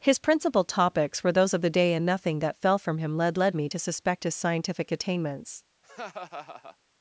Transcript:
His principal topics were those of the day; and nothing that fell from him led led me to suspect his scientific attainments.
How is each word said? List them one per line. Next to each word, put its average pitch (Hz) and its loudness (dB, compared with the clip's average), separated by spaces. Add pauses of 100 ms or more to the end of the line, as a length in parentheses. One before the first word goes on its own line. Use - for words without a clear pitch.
His 269 4
principal 302 2
topics 175 0
were 180 4
those 185 4
of 175 0
the 175 2
day; 175 4
and 165 0
nothing 175 0
that 151 0
fell 196 2
from 160 -2
him 156 -2
led 170 0
led 185 2
me 151 -2
to 180 -6
suspect - -4
his 165 -2
scientific 170 -4
attainments. 160 -6 (1400)